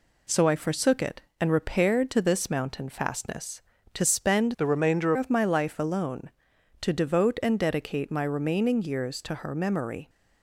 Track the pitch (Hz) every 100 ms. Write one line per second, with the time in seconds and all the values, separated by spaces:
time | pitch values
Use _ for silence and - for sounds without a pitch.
0 | _ _ - - 160 156 - 156 - 262
1 | - - _ _ 165 160 - - 180 233
2 | 262 233 175 185 - 143 135 - 135 -
3 | 156 - - - - - _ _ - -
4 | - - - 202 233 233 147 147 160 165
5 | 165 160 - 233 208 160 151 - 156 185
6 | 156 127 - _ _ _ _ _ - 160
7 | 151 170 214 - 226 220 165 151 - 143
8 | 139 151 147 147 147 175 233 247 147 135
9 | 127 - - 151 147 143 190 190 117 -
10 | 156 _ _ _